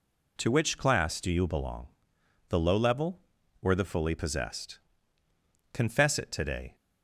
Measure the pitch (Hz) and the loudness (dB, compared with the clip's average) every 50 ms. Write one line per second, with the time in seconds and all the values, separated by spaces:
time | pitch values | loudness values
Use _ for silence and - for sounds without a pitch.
0 | _ _ _ _ _ _ _ - - 127 117 156 160 - - - - 135 127 98 | _ _ _ _ _ _ _ -2 0 2 2 2 2 0 -4 0 2 2 4 4
1 | 80 - - - - 95 85 87 90 82 85 73 67 62 60 58 - - _ _ | 2 0 -2 -4 -2 0 2 2 2 2 0 -4 -4 -4 -8 -10 -14 -16 _ _
2 | _ _ _ _ _ _ _ _ _ _ - 87 82 85 95 107 117 120 123 135 | _ _ _ _ _ _ _ _ _ _ 0 2 4 4 4 4 4 2 2 2
3 | 156 175 185 - _ _ _ _ _ _ _ _ - 95 95 90 98 - - 87 | -2 -6 -6 -10 _ _ _ _ _ _ _ _ 0 2 2 2 0 -2 -2 -2
4 | 78 80 80 - - 78 71 71 58 55 - - - - - _ _ _ _ _ | 0 0 -2 -2 -4 -4 -2 -4 -4 -6 -8 -14 -14 -14 -18 _ _ _ _ _
5 | _ _ _ _ _ _ _ _ _ _ _ _ _ _ - - 120 110 - - | _ _ _ _ _ _ _ _ _ _ _ _ _ _ -4 -2 -2 0 2 2
6 | 143 151 - - - _ - - 78 71 65 62 64 60 _ _ _ _ _ _ | 2 2 0 -4 -6 _ -6 -6 -4 -4 -4 -6 -8 -12 _ _ _ _ _ _